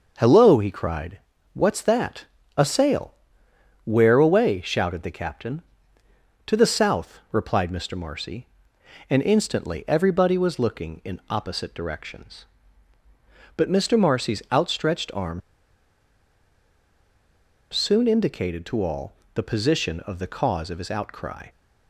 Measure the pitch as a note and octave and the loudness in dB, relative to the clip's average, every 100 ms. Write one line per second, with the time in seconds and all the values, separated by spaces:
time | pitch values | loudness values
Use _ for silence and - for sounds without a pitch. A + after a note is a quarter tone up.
0 | _ - A#2 F#3 A#3+ B2 G2+ - F2+ D#2+ | _ 2 6 8 8 6 2 -4 -6 -6
1 | D2+ - _ _ _ - F3+ - - A#3 | -10 -16 _ _ _ -2 -2 0 0 0
2 | D3+ - - _ _ - D3 - C#4+ F2 | -2 -10 -20 _ _ 0 0 2 2 0
3 | - _ _ _ _ _ _ _ - A2+ | -6 _ _ _ _ _ _ _ -2 4
4 | A2+ B2 D#3+ G3 A#3+ F#2+ - A#2 F2+ F2 | 6 6 6 4 2 -2 -4 -2 -2 -4
5 | F2 - E2 - A#2 D#3 _ _ _ _ | -10 -8 -10 -8 -10 -10 _ _ _ _
6 | _ _ _ _ - A3 A3+ - G#3 F#2+ | _ _ _ _ -4 2 2 4 0 0
7 | - - _ A2+ - G#2+ F2 F2 - F#2 | -6 -20 _ -4 0 0 0 -4 -8 -10
8 | E2 C#2+ - G2 - _ _ _ _ - | -10 -10 -12 -12 -16 _ _ _ _ -20
9 | - C3+ D#3+ G#3+ - G#2 E2+ E2 - D#3 | 0 0 4 2 2 -6 -4 -8 -2 2
10 | F#3+ F3+ F3+ F#3 F3+ - A#2 - D#2+ D#2+ | 2 2 2 2 -2 0 -2 -2 -12 -10
11 | G2+ F2+ _ A2 - - F2 - E2+ D#2 | -12 -12 _ -6 -6 -10 -10 -8 -8 -8
12 | - - - - _ _ _ _ _ _ | -14 -18 -20 -20 _ _ _ _ _ _
13 | _ _ _ _ - - D#3+ F#3+ - A#3 | _ _ _ _ -16 -2 0 0 2 2
14 | F3 B2+ - G2+ - C3 F3 - D#3 E3 | 4 2 -2 -6 0 0 0 -2 -2 -2
15 | - G2 F2 E2+ _ _ _ _ _ _ | -6 -6 -6 -8 _ _ _ _ _ _
16 | _ _ _ _ _ _ _ _ _ _ | _ _ _ _ _ _ _ _ _ _
17 | _ _ _ _ _ _ _ - - G#3 | _ _ _ _ _ _ _ -8 0 2
18 | A#3+ A3+ F#3 - F2+ E2+ E2+ A#2 F2 C#2+ | 4 2 0 -4 -6 -6 -6 -4 -2 -4
19 | C2+ _ _ - - A2 A#2 D#3+ - E2 | -10 _ _ -8 -4 -2 0 0 -2 -8
20 | - F2+ F#2 - C3+ F2 D#2+ E2+ F2+ G#2+ | -10 -10 -10 -4 -2 -2 -6 -10 -8 -8
21 | - - - - - _ _ _ | -8 -10 -12 -12 -20 _ _ _